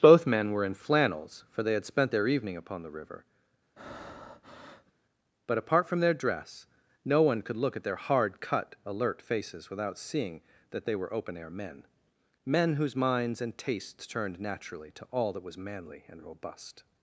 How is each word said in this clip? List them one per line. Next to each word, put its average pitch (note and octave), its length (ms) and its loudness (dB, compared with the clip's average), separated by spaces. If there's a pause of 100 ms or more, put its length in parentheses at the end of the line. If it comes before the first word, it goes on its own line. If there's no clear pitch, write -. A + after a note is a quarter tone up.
Both D#3+ 240 12
men G#2+ 260 2
were G2+ 140 0
in F#2+ 80 -2
flannels, G2+ 760 0
for - 100 -4
they A2 120 2
had G#2 120 0
spent - 280 0
their G#2+ 160 2
evening A2+ 280 -2
upon E2+ 280 -10
the D#2 80 -12
river, D2+ 340 -14 (2250)
but A#2 120 0
apart E3 320 2
from F3 100 0
their E3+ 140 4
dress A#2 520 -4 (380)
no C#3+ 180 4
one B2+ 200 4
could A2 160 -8
look B2+ 180 -2
at - 80 -8
their F#2+ 140 -4
hard A2+ 420 0
cut, - 360 -4 (100)
alert G#2 360 -2
faces G2 480 -6
without G2 300 -6
seeing F#2+ 400 -6 (320)
that G2+ 140 -8
they A2 100 0
were F#2 180 -4
open F#2+ 240 -6
air E2 120 -12
men F2 340 -10 (600)
men D#3+ 300 2
whose C#3+ 200 -2
minds B2 460 0
and A#2 160 -6
tastes - 500 -8
turned G2 320 -6
naturally F2+ 520 -10
to - 200 -16
all A2+ 220 -2
that F2+ 100 -8
was F2 140 -12
manly F2+ 500 -12
and - 160 -18
robust. - 600 -14 (200)